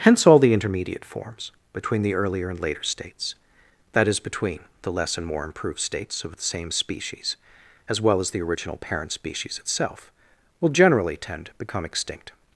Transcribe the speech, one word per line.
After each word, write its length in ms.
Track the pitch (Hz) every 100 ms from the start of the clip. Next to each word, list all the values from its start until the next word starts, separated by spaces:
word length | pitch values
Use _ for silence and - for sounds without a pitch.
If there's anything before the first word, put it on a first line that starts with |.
Hence 240 | 220 240
all 140 | 175 151
the 120 | 131
intermediate 540 | 107 104 92 92 92
forms 460 | - 104 104 113 - _ _
between 280 | - - 110
the 140 | 104
earlier 340 | 92 101 92 90
and 100 | 87
later 220 | 82 73
states, 540 | - - - _ - - _ _ _ _ _
that 140 | 113 104
is 120 | 98
between 380 | - - 101 78 - _
the 100 | -
less 240 | 90 82
and 120 | - 85
more 160 | 78
improved 360 | 78 - 92 73
states 440 | - 71 - -
of 120 | 82
the 60 | 82
same 300 | - 90 85
species, 680 | - - - - - - - _ - - _ -
as 120 | 104
well 200 | 110 95
as 100 | 92
the 100 | 98
original 360 | 85 85 -
parent 360 | 73 - 78 78
species 460 | - - - - -
itself, 520 | - - 151 - - _ _ _ _ _
will 80 | 165
generally 480 | 143 185 127 85 76
tend 300 | - 78 -
to 40 | _
become 260 | - 98
extinct. 480 | 82 - - - - _ _